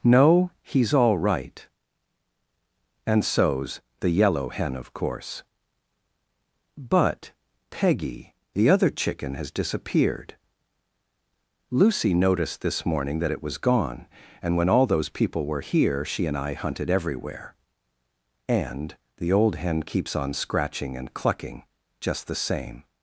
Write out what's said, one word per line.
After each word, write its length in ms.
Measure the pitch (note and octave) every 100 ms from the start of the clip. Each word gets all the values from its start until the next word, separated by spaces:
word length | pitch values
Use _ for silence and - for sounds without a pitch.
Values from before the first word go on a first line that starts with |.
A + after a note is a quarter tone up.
"No, 480 | B2 B2 D3 F3 F3+ _
he's 300 | - C3+ A2
all 240 | C#3+ A#2+ F#2
right. 500 | G2 E2 B1+ - - _ _ _ _ _ _ _ _ _ _ _ _ _
And 180 | - A2
so's 580 | G2 - F2 C2+ C2+ - _ _
the 100 | F#2
yellow 400 | E2+ G#2 D2+ C2+
hen, 260 | - D#2
of 180 | C2 A#1+
course. 500 | - D#2 A#1+ - - _ _ _ _ _ _ _ _ _ _ _ _ _ -
But, 540 | B2 F#3 G#2+ - - _ _ _ _
Peggy, 640 | - F#3+ A#2+ D2 A#1+ - _ _
the 140 | G2 A#2
other 200 | F#3 F2
chicken 460 | - - - C#2+
has 160 | C2+ C#2+
disappeared. 840 | - F2 G#2 - E3 G#2 A#1 - - _ _ _ _ _ _ _ _ _ _ _ _ _
Lucy 440 | B2 G#3+ - A2
noticed 480 | F2 F#2+ F2+ D#2+ -
this 240 | F2+ -
morning 340 | F2 D#2 C#2 D#2+
that 120 | D#2+
it 120 | D2+
was 160 | D2+ -
gone, 480 | B2 B2 C#2+ B1 - - - -
and 140 | F2+ E2+
when 140 | F2
all 160 | A#2 B2+
those 240 | D#2+ D#2
people 360 | - G#2+ E2+ D2
were 140 | D2+
here, 460 | - E3+ G#2+ C#2
she 220 | D2 - E2
and 100 | C#2+
I 180 | C#2+
hunted 340 | C#2+ D#2+ - D2+
everywhere. 680 | F#2 E2 B1+ - - - _ _ _ _ _ _ _ _ _ -
And 480 | A2+ C#2 C2 D#2 - _ _
the 140 | E2+
old 240 | G2 A2 D2+
hen 260 | F2 D#2+
keeps 320 | - G2 D#2+
on 180 | D#2+ C#2
scratching 640 | C#2 - F2 D2+ - C#2 B1+
and 160 | B1+
clucking 520 | - A#2 - - A#1+ _ _ _ _
just 280 | - D2+ -
the 80 | D#2+
same." 480 | - D#2+ A#1+ A#1 _ _